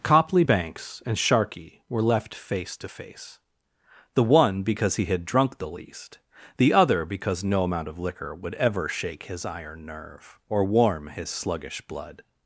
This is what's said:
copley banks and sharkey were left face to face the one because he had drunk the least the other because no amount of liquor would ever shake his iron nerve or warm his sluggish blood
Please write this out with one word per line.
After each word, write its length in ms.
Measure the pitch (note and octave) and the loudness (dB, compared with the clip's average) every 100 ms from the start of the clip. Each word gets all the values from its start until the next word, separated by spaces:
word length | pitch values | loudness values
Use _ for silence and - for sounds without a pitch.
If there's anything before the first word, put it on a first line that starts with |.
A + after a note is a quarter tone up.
copley 400 | - D#3 D#3+ F#3 | 6 4 6 2
banks 640 | D#3+ G2+ E2 - - - | 4 2 0 -12 -16 -12
and 140 | - G#2+ | -6 -2
sharkey 640 | - A#2+ G2+ - E2 _ _ | 2 2 2 -6 -18 _ _
were 120 | A#2 | 0
left 320 | A2+ A2+ - | 2 2 -2
face 440 | - - G2 E2+ - | -18 -6 -6 -6 -12
to 100 | |
face 540 | F#2+ - F#2+ - - - _ _ _ _ _ - _ | -14 -14 -16 -16 -20 -20 _ _ _ _ _ -20 _
the 100 | - | 0
one 400 | A#2 D#3 A#2+ F#2+ | 6 6 6 2
because 340 | G2+ A2 G#2 - | -2 0 0 0
he 100 | F#2 | -2
had 180 | F2+ | -2
drunk 320 | E2+ C3 C3+ - | 0 2 2 -2
the 140 | D#2 | -10
least 480 | E2+ - - - - _ - - - | -10 -14 -18 -20 -20 _ -20 -20 2
the 160 | D3+ | 4
other 320 | F#3+ D#3+ F#2 E2 | 6 6 2 0
because 360 | G2 - F2 | -4 -4 -2
no 200 | G2 G2+ | 0 0
amount 260 | F2+ F2 D#2+ | 0 -2 -6
of 100 | D#2+ | -6
liquor 360 | F2 - D2+ | -6 -6 -12
would 180 | D#2 F2+ G#2 | -10 -10 -2
ever 320 | B2 G2 D#2 | 0 0 -6
shake 340 | - F2 D#2+ | -6 -8 -8
his 240 | - F2 F#2+ | -10 -8 -8
iron 400 | E2+ D#2 D#2+ D#2+ | -8 -12 -12 -12
nerve 520 | D#2 D#2 C#2+ - - _ | -12 -14 -18 -20 -20 _
or 140 | G#2 | 0
warm 420 | G2 A2 A2+ D#2+ D2 | 4 4 4 2 -6
his 240 | - E2 | -8 -8
sluggish 500 | - G2 E2 C2+ - | -6 -4 -4 -6 -12
blood 420 | - D2 D#2 D#2 _ _ | -10 -12 -10 -16 _ _